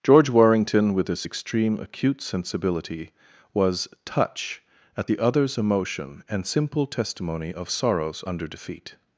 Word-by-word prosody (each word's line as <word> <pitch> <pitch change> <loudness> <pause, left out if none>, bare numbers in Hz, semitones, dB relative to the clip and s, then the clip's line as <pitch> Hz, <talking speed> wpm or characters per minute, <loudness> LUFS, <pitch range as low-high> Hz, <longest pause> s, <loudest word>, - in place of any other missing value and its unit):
George 145 0 +9
Warrington, 110 -3 +6
with 95 - +1
his - - -3
extreme 110 -1 -1
acute 135 +1 -2
sensibility, 85 -3 -4 0.4
was 95 -3 +1 0.2
touch - - -2 0.3
at - - -5
the - - 0
other's 135 +4 +2
emotion 95 - -2
and 100 -4 -4
simple 150 +4 0
testimony 90 - -5
of 90 -1 -9
sorrows 80 0 -1
under 85 -3 -5
defeat. - - -13
100 Hz, 130 wpm, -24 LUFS, 90-120 Hz, 0.4 s, George